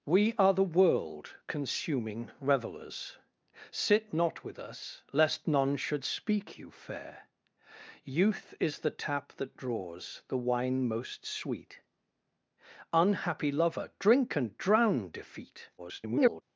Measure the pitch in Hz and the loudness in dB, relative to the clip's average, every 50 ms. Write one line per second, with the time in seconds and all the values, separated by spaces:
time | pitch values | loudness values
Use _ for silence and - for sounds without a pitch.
0 | _ 143 160 202 208 220 220 - 196 196 185 185 196 185 156 175 190 175 135 110 | _ 4 4 4 4 4 4 4 4 6 6 4 2 4 4 6 6 6 6 2
1 | 85 78 76 76 - - - - _ - - 147 147 - - - - - 147 127 | 0 -4 -8 -10 -12 -16 -20 -18 _ -6 -4 -4 -4 -4 -4 -6 -2 -2 -2 -2
2 | 110 110 104 113 117 - - - 135 131 139 127 113 101 82 76 78 71 - - | -2 -4 -6 -6 -8 -10 -12 -4 2 2 2 2 0 -6 -8 -10 -12 -12 -12 -12
3 | - - - - _ _ _ _ _ _ _ - - - - - - - 208 220 | -12 -12 -14 -18 _ _ _ _ _ _ _ -20 -20 -14 -8 -6 2 2 2 2
4 | 214 - - 160 170 165 - - - 113 - - 87 113 123 - - - - - | 2 -2 0 0 0 0 0 -6 -12 -12 -10 -10 -12 -12 -12 -12 -14 -14 -16 -18
5 | _ _ - 143 156 147 - - _ - 147 139 135 139 143 135 - - 151 147 | _ _ 4 4 4 4 2 -4 _ 2 2 4 4 2 0 -2 -2 -4 -4 -4
6 | 147 - - - _ - 214 208 202 - - - - - - - - - 107 78 | -4 -6 -8 -4 _ 0 0 0 0 -6 -14 -14 -14 -16 -16 -16 -10 -10 -10 -8
7 | 71 71 - - - _ _ _ _ _ _ _ _ - - - - - - - | -8 -12 -14 -16 -20 _ _ _ _ _ _ _ _ -20 -20 -20 -20 -20 -20 -16
8 | _ 139 131 156 190 220 202 - - - - _ 190 156 - - - 151 - - | _ -4 2 4 4 4 2 0 -10 -16 -4 _ -2 -2 -2 -2 -4 -4 -2 -2
9 | - - 143 139 - _ - - 135 135 _ - 135 127 120 107 92 87 82 87 | -4 -4 -4 -4 -4 _ -8 -8 -8 -8 _ -8 -4 -2 -2 -2 -4 -6 -10 -12
10 | - - - - _ _ - 127 120 123 123 123 127 127 131 131 127 117 113 113 | -12 -14 -14 -16 _ _ -4 -2 0 0 0 2 2 0 0 0 0 0 0 -2
11 | 110 - - - - - - - - 147 120 82 - _ - - _ _ _ _ | -4 -6 -12 -12 -10 -10 -10 -8 -4 -4 -4 -6 -6 _ -20 -20 _ _ _ _
12 | _ _ _ _ _ _ _ _ _ _ _ _ _ - - - - _ - 160 | _ _ _ _ _ _ _ _ _ _ _ _ _ -20 -20 -20 -8 _ 4 4
13 | 175 202 196 147 - 180 156 - 156 143 139 147 165 170 - - 95 - _ _ | 4 4 2 0 -2 -4 -4 -2 -2 -2 2 2 0 0 0 -4 -8 -8 _ _
14 | - 202 240 285 247 - - 151 127 104 - - - 185 214 226 240 220 175 120 | 4 4 6 6 4 0 0 -2 -2 -2 -4 -4 0 2 4 4 4 4 2 0
15 | 98 87 78 - - - - - 87 _ _ - - - _ - 87 87 - - | -2 -4 -10 -12 -14 -12 -14 -14 -14 _ _ -20 -20 -20 _ -14 -12 -12 -12 -10
16 | - 107 113 285 269 233 - - _ _ _ | -6 -2 0 4 4 2 2 0 _ _ _